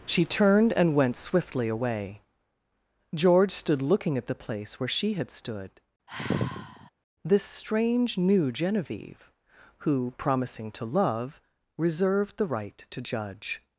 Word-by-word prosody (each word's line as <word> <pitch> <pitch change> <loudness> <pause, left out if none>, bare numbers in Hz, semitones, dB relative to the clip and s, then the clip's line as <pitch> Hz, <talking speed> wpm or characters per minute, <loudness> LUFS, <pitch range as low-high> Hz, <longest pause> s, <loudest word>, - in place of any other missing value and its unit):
She 175 - +3
turned 205 +6 +5
and 170 -4 +3
went 130 -4 +3
swiftly 145 -9 0
away. 110 -3 -4 0.9
George 180 +3 +6
stood 160 -5 0
looking 170 0 +1
at 120 - -6
the 130 - -3
place 105 -5 -9
where 130 - -3
she 205 +12 +1
had - - -5
stood, 100 -6 -10 1.4
this 200 +4 +3
strange, 235 +1 0
new 180 -6 +3
Genevieve, 160 - -5 0.5
who, 130 -4 -1
promising 125 -5 -2
to 100 - -7
love, 130 - -1 0.4
reserved 190 +5 0
the 215 - 0
right 105 - -7
to 130 - -8
judge. 105 -5 -6
150 Hz, 125 wpm, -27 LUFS, 120-195 Hz, 1.4 s, George